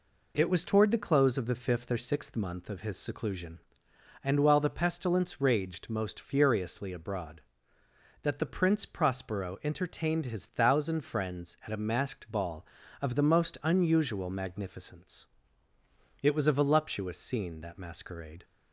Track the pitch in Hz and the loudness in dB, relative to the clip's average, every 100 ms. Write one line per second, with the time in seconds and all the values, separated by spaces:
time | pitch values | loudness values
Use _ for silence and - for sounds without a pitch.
0 | _ _ _ - 165 180 - 196 208 220 | _ _ _ -2 2 2 4 4 6 2
1 | - 147 135 135 117 123 - 120 - 120 | 2 4 4 2 -2 -2 0 0 0 -2
2 | - - - 117 95 90 - 95 110 95 | 0 -2 -2 -4 -4 -6 -8 -6 -6 -6
3 | - - 107 92 85 85 _ _ _ _ | -6 -4 -4 -4 -8 -14 _ _ _ _
4 | - - 139 143 147 147 143 - 175 - | -20 -8 -2 4 6 6 4 0 -2 0
5 | 180 180 180 - 135 113 92 - - 110 | 0 2 0 0 2 2 0 -10 -6 -4
6 | 110 - - 139 143 110 87 - 98 87 | -4 -6 -4 2 4 4 0 -6 -6 -6
7 | 80 95 80 80 _ _ _ _ _ _ | -4 -4 -6 -14 _ _ _ _ _ _
8 | _ _ 147 - 147 - 185 208 - - | _ _ -6 -4 -6 2 2 2 -2 0
9 | 147 127 - 104 90 95 147 151 175 - | 0 0 -4 -4 -2 -4 -4 -4 -6 -2
10 | 160 160 131 107 - - 117 147 151 160 | 0 0 -2 -6 -6 2 4 4 2 -4
11 | - 110 92 90 85 - - 104 107 117 | -2 -2 -2 -4 -8 -12 -8 -4 0 0
12 | 139 - - 107 92 80 - - - - | -2 -6 -4 -2 -2 -4 -14 -20 -20 -6
13 | 135 123 147 165 165 - 156 185 170 160 | -2 2 4 4 2 -4 0 2 4 2
14 | 139 98 90 95 95 92 95 - - 85 | 2 -2 -4 -4 -4 -6 -8 -8 -12 -14
15 | - - - _ _ _ _ _ _ _ | -16 -16 -18 _ _ _ _ _ _ _
16 | _ _ 143 147 147 135 143 156 151 - | _ _ 2 4 2 4 4 4 2 -6
17 | 92 85 - 117 90 80 85 85 87 - | -4 -4 -2 -2 -4 -8 -12 -10 -10 -10
18 | - 85 80 82 - _ _ | -10 -12 -12 -16 -18 _ _